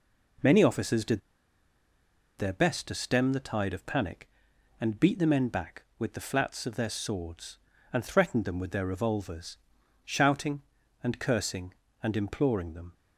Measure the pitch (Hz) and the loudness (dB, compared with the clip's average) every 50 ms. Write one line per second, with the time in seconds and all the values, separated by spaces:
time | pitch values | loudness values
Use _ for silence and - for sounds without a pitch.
0 | _ _ _ _ _ _ _ - - 127 160 214 180 123 - - 104 - 120 113 | _ _ _ _ _ _ _ 2 6 8 8 10 8 6 4 2 0 0 0 0
1 | 107 - 117 104 _ _ _ _ _ _ _ _ _ _ _ _ _ _ _ _ | 2 2 0 0 _ _ _ _ _ _ _ _ _ _ _ _ _ _ _ _
2 | _ _ _ _ _ _ _ - 104 95 95 _ 165 170 - - - - - - | _ _ _ _ _ _ _ -4 -4 -4 2 _ 2 2 2 -2 -8 -8 -8 -8
3 | - - 123 123 127 131 135 131 - - - 107 98 98 90 - _ - - 139 | -2 0 2 2 4 2 0 -2 -4 -4 -2 -2 -2 -2 -4 -6 _ -4 -2 -2
4 | 107 85 - _ - _ _ _ _ _ _ _ _ _ _ _ 120 113 107 101 | -2 -2 -6 _ -18 _ _ _ _ _ _ _ _ _ _ _ -4 -4 2 4
5 | - 185 - - 170 160 147 135 131 117 - 95 82 - _ - _ _ _ _ | 4 4 4 2 2 2 2 2 0 0 -2 -4 -6 -6 _ -20 _ _ _ _
6 | 117 107 - - - - - 135 131 - - - - 123 113 - 117 107 - - | -6 -6 -6 -10 -8 -2 -2 -2 -2 -2 -6 -8 -8 -6 -4 -4 -4 -4 -4 -8
7 | - - 107 92 85 82 85 - - - - _ _ _ _ _ _ _ - 123 | -6 -6 -6 -6 -6 -10 -12 -14 -16 -18 -18 _ _ _ _ _ _ _ -4 -4
8 | 107 - - 196 185 - - 120 101 98 92 92 92 90 - 101 92 92 92 87 | -4 2 2 2 2 4 0 -2 -2 -2 -6 -6 -6 -4 -4 -4 -2 -2 -2 -2
9 | 117 113 107 104 95 - 85 80 82 - - _ _ _ _ _ _ _ _ _ | -2 -2 -2 -2 -4 -8 -12 -12 -12 -16 -18 _ _ _ _ _ _ _ _ _
10 | _ - - - 139 139 139 139 - 151 143 143 _ _ _ _ _ _ _ _ | _ -8 2 4 4 4 4 2 -2 -6 -6 -6 _ _ _ _ _ _ _ _
11 | - 123 117 - - - 123 107 - - - 95 90 92 - _ _ _ _ _ | -4 -4 -4 -2 0 0 0 0 0 -4 -6 -8 -10 -12 -16 _ _ _ _ _
12 | - 113 104 110 104 98 - - 147 135 117 98 85 82 78 87 87 87 - _ | -4 -2 -2 -2 -2 -4 -2 0 0 2 2 0 -2 -6 -10 -12 -14 -14 -18 _
13 | _ _ _ | _ _ _